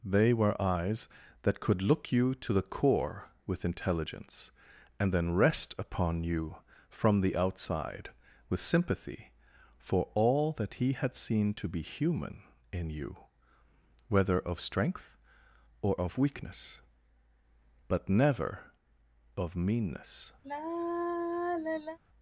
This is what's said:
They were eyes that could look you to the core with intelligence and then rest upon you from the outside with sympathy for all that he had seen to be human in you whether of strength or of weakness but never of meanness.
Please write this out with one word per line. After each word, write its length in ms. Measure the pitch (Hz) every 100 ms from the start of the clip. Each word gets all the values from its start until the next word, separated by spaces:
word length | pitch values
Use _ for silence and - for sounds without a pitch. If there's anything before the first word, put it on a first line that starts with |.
They 300 | 101 101 113
were 260 | 117 104 -
eyes 480 | 95 90 90 113 - - - -
that 160 | - -
could 220 | - 92
look 300 | 98 156 -
you 220 | 123 127
to 200 | 131 -
the 100 | 98
core 680 | - - 139 95 71 98 - _
with 200 | - 87
intelligence 840 | 90 85 - 85 78 - - - - _ - - - _
and 140 | 98
then 220 | 87 85
rest 400 | 87 135 - - -
upon 460 | - - 87 82
you 340 | 82 82 80 - _ - _
from 320 | - 113 101
the 140 | 95
outside 760 | - 92 - - 80 - - - - _ - _
with 100 | 92
sympathy 760 | - 170 175 92 - - - _ _ - - _
for 320 | - 92 -
all 360 | 107 117 139 156
that 220 | 151 104
he 180 | - 123
had 200 | 135 131
seen 400 | - - 110 104
to 120 | 104 87
be 140 | 87
human 600 | 76 - 156 143 - - - - _
in 180 | 90 82
you 280 | 76 62 - - _ _ _ _ _ _ - _
whether 300 | 98 95 90
of 200 | - 87
strength 560 | - - 127 - - - _ - _ _ _ _
or 160 | 101 95
of 180 | 90 -
weakness 640 | 139 - - - - - _ _ _ _ _ _ _ _ _ _ _
but 200 | 90 -
never 640 | 98 147 131 65 - - _ _ _ _ _ _
of 200 | - 87
meanness. 760 | 90 90 117 98 - - - - - 277 294 320 339 339 339 349 339 339 339 349 349 320 320 311 330 _ _